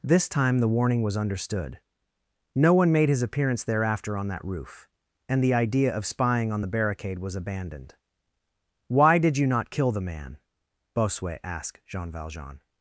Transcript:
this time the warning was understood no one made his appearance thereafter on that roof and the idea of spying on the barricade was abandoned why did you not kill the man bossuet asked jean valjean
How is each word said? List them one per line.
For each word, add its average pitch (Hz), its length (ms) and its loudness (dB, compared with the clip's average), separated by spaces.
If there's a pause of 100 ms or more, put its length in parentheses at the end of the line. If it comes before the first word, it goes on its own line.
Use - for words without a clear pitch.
this 165 240 2
time 127 320 2
the 117 80 2
warning 120 360 2
was 104 120 0
understood 98 640 -4 (760)
no 156 180 6
one 180 200 6
made 156 160 4
his 131 140 0
appearance 127 420 -2
thereafter 110 520 -2
on 101 120 -4
that 92 160 -6
roof 85 440 -8 (400)
and 131 140 2
the 127 120 2
idea 120 400 2
of 104 120 -4
spying 120 460 0
on 104 100 -2
the 98 60 -4
barricade 101 520 -2
was 95 160 -6
abandoned 87 600 -8 (920)
why 147 300 6
did 156 200 2
you 143 100 2
not 123 240 0
kill 131 200 0
the 104 100 -2
man 76 360 -8 (580)
bossuet 98 480 -2
asked - 440 -10
jean 87 240 -8
valjean 78 500 -12 (200)